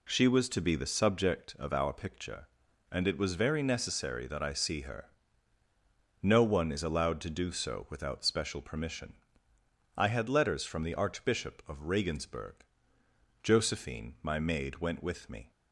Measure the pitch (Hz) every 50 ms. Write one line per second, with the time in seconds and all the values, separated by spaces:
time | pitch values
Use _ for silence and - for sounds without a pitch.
0 | _ - - - 127 127 123 131 123 - - - 85 87 80 65 67 - - -
1 | 110 107 95 85 98 90 78 - - - - - - 71 71 67 69 71 - -
2 | - - - - - - 55 - - _ _ _ _ _ _ _ _ _ - 90
3 | 90 98 87 71 101 92 90 85 110 135 156 151 139 131 127 120 - - - -
4 | - 69 62 60 64 64 76 73 71 71 71 - - - 82 73 67 67 53 -
5 | - - _ _ _ _ _ _ _ _ _ _ _ _ _ _ _ _ _ _
6 | _ _ _ _ - 95 110 120 120 107 104 90 82 80 71 73 85 80 80 82
7 | 82 85 82 76 - 87 78 85 90 90 87 - - - 58 50 - - 73 67
8 | 76 71 65 - - - - 82 76 - - 71 - - - 78 80 82 - -
9 | - - - _ _ _ _ _ _ _ _ _ _ _ _ _ _ _ _ -
10 | 101 104 113 120 110 117 135 147 151 101 78 67 - - - 82 80 82 82 78
11 | 101 95 - - _ 123 117 - - 69 - - - - 76 69 73 82 92 107
12 | 98 85 78 69 - - - 60 50 50 - _ - _ _ _ _ _ _ _
13 | _ _ _ _ _ _ _ _ - - 110 113 107 - 107 - - - 62 55
14 | 55 58 - - - 76 76 78 78 82 82 71 67 67 67 - 85 85 82 -
15 | - 87 87 - - - 60 52 - - _ _ _ _